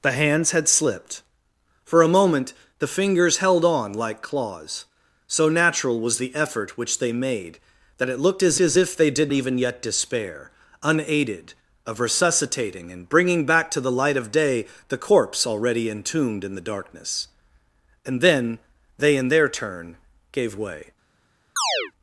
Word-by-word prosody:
The 135 - +2
hands 150 +4 +2
had 165 -3 0
slipped. 165 - +2 0.6
For 165 0 +5
a 165 - +6
moment 170 -6 +3 0.3
the 150 - -2
fingers 185 -2 +2
held 185 -3 +3
on 140 -12 +1
like 110 0 -6
claws. - - -7 0.4
So 160 - +2
natural 155 -7 +2
was 115 0 0
the 125 +1 -6
effort 155 0 -4
which 120 -1 -2
they 120 -2 -2
made 115 -10 -5 0.4
that 125 - -2
it 130 0 -5
looked 190 +5 +1
as 175 -5 +4
as 175 -3 +3
if 185 0 +3
they 160 -3 +4
did 150 0 0
even 130 -2 -1
yet 125 -1 -3
despair, - - -4 0.3
unaided, 155 -1 -1 0.3
of 115 0 -9
resuscitating 125 - 0
and 90 -1 -17
bringing 170 0 +3
back 165 +1 +3
to 150 - -2
the 130 0 -2
light 135 +3 +1
of 115 -5 -5
day 135 -8 +1 0.2
the - - -4
corpse - - +2
already 115 +1 -2
entombed 105 - -4
in 100 0 -10
the 95 - -11
darkness. - - -7 0.8
And 130 -1 -5
then 125 -10 +3 0.4
they 145 0 +4
in 130 -1 -1
their 160 0 +4
turn 85 -6 -9 0.3
gave 115 -5 -5
way. 105 -2 -10
135 Hz, 160 wpm, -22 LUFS, 115-160 Hz, 0.8 s, a